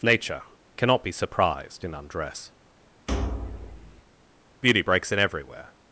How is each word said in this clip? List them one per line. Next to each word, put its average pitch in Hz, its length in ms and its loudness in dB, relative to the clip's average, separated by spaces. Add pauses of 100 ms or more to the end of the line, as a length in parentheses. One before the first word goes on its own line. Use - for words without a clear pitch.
Nature 110 380 2 (360)
cannot 123 260 2
be - 80 -4
surprised 76 720 -2
in 85 100 -8
undress. 73 580 -10 (2000)
Beauty 113 220 6
breaks 92 300 2
in 101 60 2
everywhere. 76 520 -2 (220)